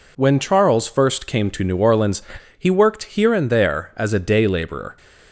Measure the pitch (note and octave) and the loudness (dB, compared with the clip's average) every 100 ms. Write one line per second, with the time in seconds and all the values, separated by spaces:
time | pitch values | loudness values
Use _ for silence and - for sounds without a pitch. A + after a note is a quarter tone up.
0 | _ - C3+ C#3 - G3 G3 A#2 - - | _ 0 2 2 2 2 4 2 0 0
1 | C3+ - - A2+ G2+ - F#2 F2+ A2 A2 | 0 0 -4 -2 -2 -2 -4 0 2 2
2 | G#2 F#2+ - - - _ F3+ F#3 G#3+ G#3+ | 0 -4 -10 -20 -20 _ -2 2 2 0
3 | - - A3 A3 B2+ A#2 F#2 D2 - - | -10 -2 0 0 0 2 2 -2 -8 -6
4 | A2 G#2 F2 G#2+ A2 F2+ E2 C#2+ G1+ - | -4 -2 0 0 2 -2 -6 -10 -12 -18
5 | _ _ _ | _ _ _